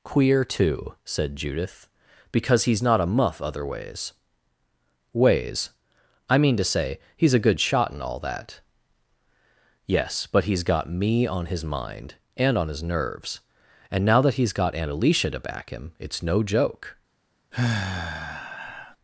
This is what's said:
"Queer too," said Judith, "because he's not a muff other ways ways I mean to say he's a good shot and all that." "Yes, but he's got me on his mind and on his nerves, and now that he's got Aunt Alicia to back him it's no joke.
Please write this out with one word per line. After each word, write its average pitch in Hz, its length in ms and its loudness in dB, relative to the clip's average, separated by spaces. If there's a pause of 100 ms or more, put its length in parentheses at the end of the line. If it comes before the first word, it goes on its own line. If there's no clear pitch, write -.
"Queer 135 400 4
too," - 520 0 (100)
said 73 300 -2
Judith, 76 520 -6 (440)
"because 117 320 4
he's 107 180 2
not 117 200 4
a 85 40 2
muff 104 340 2
other 73 260 -6
ways 53 480 -8 (1000)
ways 76 560 2 (600)
I 131 80 4
mean 143 180 4
to 98 80 0
say 71 360 -2 (160)
he's 135 200 4
a 113 100 2
good 98 140 4
shot - 320 0
and 73 100 -10
all 62 200 -6
that." - 400 -8 (1200)
"Yes, - 420 -2
but 95 180 2
he's 90 180 0
got 82 260 0
me 107 380 0
on 87 180 -4
his 82 180 -6
mind 58 520 -8 (200)
and 127 220 2
on 82 100 0
his 76 140 -6
nerves, 76 600 -4 (500)
and 95 120 0
now 110 200 6
that 131 180 2
he's 117 120 2
got 90 200 0
Aunt 80 160 -4
Alicia 90 400 2
to 67 100 -6
back - 300 -10
him 64 300 -10
it's - 240 -8
no 85 180 2
joke. 110 560 -2 (2000)